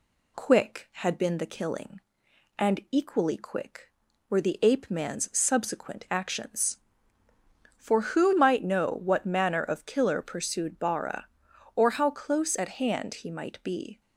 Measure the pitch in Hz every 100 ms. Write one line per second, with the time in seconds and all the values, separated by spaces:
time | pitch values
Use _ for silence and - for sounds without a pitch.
0 | _ _ _ - - 247 - - - -
1 | 175 175 180 170 160 - 165 - - 196
2 | _ _ _ _ _ - 202 196 - 277
3 | 285 240 160 - - - - - - _
4 | _ _ _ 196 190 - 220 262 - 170
5 | 151 - - - - 254 214 - - -
6 | - 185 185 - - - - - _ _
7 | _ _ _ _ _ _ _ _ - 220
8 | 220 320 370 381 269 262 180 190 165 -
9 | 180 185 190 185 190 165 - 156 - -
10 | 233 151 - 175 - - 165 - 170 160
11 | - - - _ _ - - - 226 226
12 | 294 277 - 294 - - 180 - 170 -
13 | - - 170 165 - - 190 180 - 202
14 | _